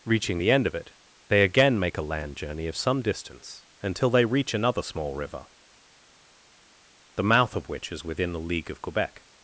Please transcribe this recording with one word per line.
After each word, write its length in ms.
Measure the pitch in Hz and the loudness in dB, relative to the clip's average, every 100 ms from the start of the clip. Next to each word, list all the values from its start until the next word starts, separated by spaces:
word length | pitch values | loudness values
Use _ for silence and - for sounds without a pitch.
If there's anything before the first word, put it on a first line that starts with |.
Reaching 340 | 113 113 - 87 | 2 0 2 2
the 140 | 92 | 4
end 160 | 135 98 | 4 2
of 80 | |
it 180 | 82 - _ _ _ _ | -4 -10 _ _ _ _
they 140 | 104 | 4
again 360 | 98 127 139 113 | 6 6 6 4
make 180 | 90 - | 0 -2
a 60 | |
land 340 | 76 78 73 67 | -4 -4 -6 -8
journey 300 | 76 76 82 | -8 -4 -6
of 100 | - | -2
some 260 | - 135 | -2 0
distance 600 | 113 - - 62 - - _ _ | 0 -4 -8 -18 -18 -20 _ _
until 260 | 98 92 127 | -6 0 2
they 140 | 123 | 4
reach 300 | 120 135 135 | 4 2 0
another 280 | 104 117 120 | 0 0 -2
small 320 | - 85 73 | -6 -6 -6
river, 320 | 69 71 69 - _ _ _ _ _ _ _ _ _ _ _ _ _ _ _ _ - | -6 -6 -10 -14 _ _ _ _ _ _ _ _ _ _ _ _ _ _ _ _ -2
the 60 | |
mouth 320 | 101 117 120 | 4 4 4
of 140 | - 82 | -2 -6
which 240 | 71 - | -10 -8
is 120 | 82 | -8
within 280 | 82 80 87 | -8 -4 -2
the 80 | 82 | -2
league 300 | 82 85 80 | -4 -4 -4
of 100 | 76 | -10
Quebec." 440 | - 95 - - _ _ | -6 -4 -4 -8 _ _